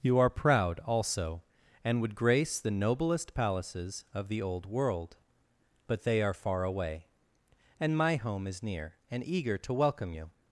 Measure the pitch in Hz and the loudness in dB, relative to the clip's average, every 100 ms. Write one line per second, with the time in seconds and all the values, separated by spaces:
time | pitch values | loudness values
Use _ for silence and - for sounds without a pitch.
0 | 127 123 127 - 151 127 90 85 - 117 | 6 6 4 4 4 6 4 -2 -2 -2
1 | 107 - 80 82 _ _ _ _ 117 120 | 0 -2 -4 -6 _ _ _ _ -2 0
2 | 113 104 117 127 156 - 110 98 104 127 | 0 2 4 4 2 -2 -2 0 2 2
3 | 165 170 - - 110 95 90 92 90 - | 0 -2 -4 -2 0 -2 -4 -8 -8 -10
4 | - 98 98 107 95 90 92 120 135 87 | -10 -8 -4 -4 -2 -4 -4 -2 0 -2
5 | 85 - _ _ _ _ _ _ - 110 | -6 -16 _ _ _ _ _ _ -6 -2
6 | - 110 104 92 104 92 92 98 85 78 | 2 2 2 0 -2 0 0 0 -4 -4
7 | - _ _ _ _ _ _ _ 156 156 | -12 _ _ _ _ _ _ _ 0 2
8 | 160 151 110 98 98 92 110 87 78 _ | 2 0 -2 -4 -4 -6 -6 -6 -8 _
9 | _ 120 135 180 123 98 - 127 147 - | _ -8 -4 -2 -2 -4 -2 0 0 0
10 | 92 80 80 _ _ | -8 -8 -12 _ _